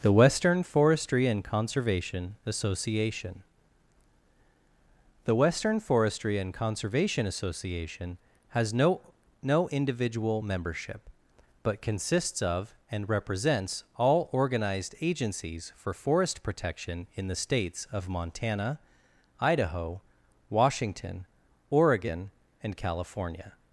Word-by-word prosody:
THE 105 - +7
WESTERN 140 - +7
FORESTRY 150 -5 +4
AND 105 -5 +1
CONSERVATION 105 -4 -2
ASSOCIATION 110 -2 -2 1.8
The 115 - +4
Western 170 - +4
Forestry 110 - +2
and 95 -1 -5
Conservation 115 - 0
Association 90 -1 -6 0.3
has 115 -2 0
no 160 +10 +4 0.4
no 150 +5 +3
individual 120 -6 -1
membership, 90 -6 -6 0.5
but 110 -1 -1
consists 170 - 0
of 90 +5 -2
and 105 -2 -5
represents 100 0 0
all 145 +7 +4
organized 110 -8 0
agencies 105 - -3
for - - -5
forest 165 +4 +1
protection 85 0 -6
in 95 0 -6
the 95 - -2
States 115 - -1
of 100 -3 -5
Montana, 100 - -3 0.6
Idaho, 85 +2 +1 0.5
Washington, 95 0 +1 0.4
Oregon 105 - +3 0.3
and 105 -4 -6
California. 90 0 -6
110 Hz, 95 wpm, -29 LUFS, 95-135 Hz, 1.8 s, THE